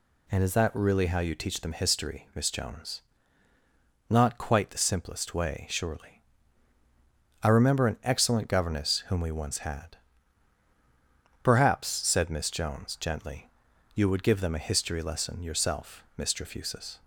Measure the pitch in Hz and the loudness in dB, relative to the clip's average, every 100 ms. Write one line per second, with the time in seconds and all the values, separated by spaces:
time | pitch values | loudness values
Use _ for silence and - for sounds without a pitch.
0 | _ _ _ 95 95 113 113 - 101 95 | _ _ _ 2 4 4 2 2 2 4
1 | 90 90 85 80 95 - 82 80 92 - | 2 2 -2 -2 -4 -4 -6 -2 0 0
2 | 71 71 - - - - 64 - - - | -4 -10 -12 -6 -6 -6 -10 -12 -12 -14
3 | _ _ _ _ _ _ _ _ _ _ | _ _ _ _ _ _ _ _ _ _
4 | _ 113 120 - - 110 95 - - 90 | _ 4 4 0 2 2 2 -2 -2 -2
5 | - 85 - 85 82 71 71 - 87 76 | -4 -10 -6 -2 -4 -4 -6 -6 -6 -8
6 | - _ _ _ _ _ _ _ _ _ | -16 _ _ _ _ _ _ _ _ _
7 | _ _ _ _ 107 113 127 139 120 98 | _ _ _ _ 6 6 6 6 2 0
8 | 120 131 - 117 - 95 85 78 73 - | -2 0 2 0 2 0 0 -4 -2 -4
9 | - 92 82 78 73 - 80 69 82 - | 0 -2 0 -4 -6 -6 -6 -8 -12 -20
10 | _ _ _ _ _ _ _ _ _ _ | _ _ _ _ _ _ _ _ _ _
11 | _ _ _ _ - 120 135 - - - | _ _ _ _ 4 6 6 2 -4 -4
12 | - 95 82 78 - - 80 67 - - | 0 0 0 -2 -4 -4 -4 -6 -12 -8
13 | 82 78 76 69 - _ _ _ _ - | -6 -6 -8 -14 -16 _ _ _ _ 0
14 | 98 95 117 101 90 78 - 98 - 82 | 2 2 2 2 0 -4 -2 -2 -2 -6
15 | 78 80 - 87 85 - - 76 - - | -6 -6 -8 -8 -6 -2 -2 -4 -10 -20
16 | _ - 73 - - - - - - - | _ -8 -6 -4 -8 -10 -10 -12 -14 -16